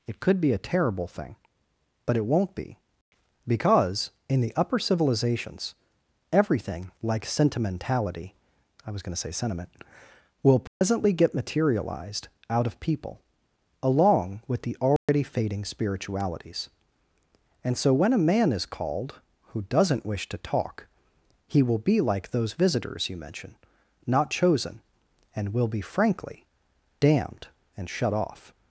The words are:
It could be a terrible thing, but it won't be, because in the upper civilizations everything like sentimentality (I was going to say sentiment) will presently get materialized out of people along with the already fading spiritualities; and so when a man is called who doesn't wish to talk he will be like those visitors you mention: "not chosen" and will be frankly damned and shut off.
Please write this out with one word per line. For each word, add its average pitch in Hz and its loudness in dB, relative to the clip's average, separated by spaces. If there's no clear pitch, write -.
It - -10
could 185 2
be 151 4
a 107 2
terrible 107 -2
thing, 76 -12
but 120 2
it 110 0
won't 170 0
be, - -12
because 117 2
in 135 2
the 113 -2
upper 190 0
civilizations 120 -2
everything 104 0
like 110 -2
sentimentality 101 -2
(I 110 -10
was 101 -8
going 90 -8
to 85 -6
say - -8
sentiment) 90 -6
will 131 6
presently 202 0
get 165 4
materialized 104 -2
out 117 2
of - -6
people - -4
along 131 2
with 123 -2
the 117 -6
already 147 2
fading 104 -4
spiritualities; 98 -6
and 123 -2
so 135 4
when 180 4
a 180 4
man 196 4
is 98 -2
called 87 -8
who 110 -4
doesn't 147 2
wish 104 -6
to - -8
talk - -6
he 147 4
will 120 2
be 202 2
like 101 -2
those 117 -2
visitors - -2
you 92 -10
mention: - -14
"not 135 2
chosen" 143 2
and 101 -4
will 120 2
be 107 -4
frankly - -2
damned 147 2
and 90 -8
shut 107 -2
off. - -6